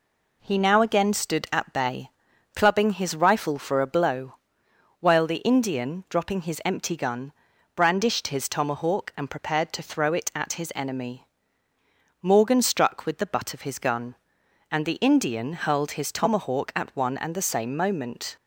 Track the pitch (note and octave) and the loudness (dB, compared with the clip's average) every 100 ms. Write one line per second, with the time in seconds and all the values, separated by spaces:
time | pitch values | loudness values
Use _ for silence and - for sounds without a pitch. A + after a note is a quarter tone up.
0 | _ _ _ _ - G3 F#3+ G#3 A3+ G#3 | _ _ _ _ -4 0 4 6 6 4
1 | G3+ G#3 - D#3 - D#3+ - C#3 B2+ C3 | 2 0 0 -2 0 -4 -2 -2 -2 -4
2 | C3 _ _ _ _ - G#3 G3+ G#3+ F#3+ | -14 _ _ _ _ 4 4 4 0 0
3 | F3+ D#3 F3 A3 - C#3+ - C3+ C3+ E3+ | -4 2 4 4 0 -4 -2 0 2 0
4 | E3+ C3 C3 - _ _ _ _ _ _ | 0 -2 -10 -18 _ _ _ _ _ _
5 | F3 E3 D#3+ E3 - B3+ A3 C3+ B2 F3 | 4 4 4 0 2 2 2 -2 -4 -8
6 | - E3+ E3+ G3 E3+ D#3 F3+ F#3 - E3+ | -2 -4 -2 -4 -4 -4 -4 -4 -6 -4
7 | C3 A#2+ C#3 _ _ _ _ - E3+ F#3+ | -4 -4 -10 _ _ _ _ 2 4 4
8 | A3+ - - C#3 - - D3+ C#3+ D#3+ F#3+ | 0 -2 -4 -6 -4 -2 -2 -2 -2 -2
9 | - - C#3 - - D#3 E3+ - - - | -6 -10 -10 -10 -4 -2 -2 -8 -10 -2
10 | D3+ D#3+ - D3+ - - E3 - C3+ C3 | 0 0 -4 -8 -6 -6 -8 -6 -6 -6
11 | B2 B2+ _ _ _ _ _ _ _ _ | -8 -12 _ _ _ _ _ _ _ _
12 | _ _ F3+ G3+ G#3+ B3+ A3+ - D#3+ - | _ _ 4 6 6 4 2 2 2 2
13 | - D#3 G3+ A#2+ - C3+ C#3 - C3+ A#2+ | -8 -4 -2 -4 -4 -10 -10 -4 -2 -2
14 | A#2+ B2+ _ _ _ _ _ D3+ D#3 D#3+ | -6 -14 _ _ _ _ _ -4 -2 0
15 | B3+ D4 F3 A2+ B2 E3 - D3 D3 - | 4 4 2 -4 -6 -4 0 0 0 -4
16 | C#3+ - - G#3+ - C3 - - - - | -6 0 0 0 -2 -4 -4 -6 -6 -2
17 | B2+ C3+ D#3 E3 F#3 B2+ A2+ C#3+ F#3+ F3+ | -2 -2 -6 -4 -4 -4 -4 -2 -2 -2
18 | B2 - - - | -6 -10 -14 -14